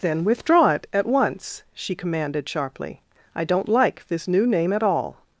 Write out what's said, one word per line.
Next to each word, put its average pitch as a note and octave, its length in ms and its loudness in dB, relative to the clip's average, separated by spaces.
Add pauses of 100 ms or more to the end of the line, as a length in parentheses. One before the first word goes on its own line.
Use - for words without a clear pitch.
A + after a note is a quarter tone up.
"Then D#3+ 220 0
withdraw A#3+ 480 4
it D3 200 -2
at G3 140 0
once!" A3 580 -2 (100)
she - 220 -8
commanded D#3 540 -4
sharply. - 520 -6 (340)
"I E3+ 100 -4
don't F3+ 240 0
like A3+ 400 2
this E3 180 -4
new F#3+ 200 2
name F#3 260 2
at G#3+ 100 0
all." E3 380 -2 (200)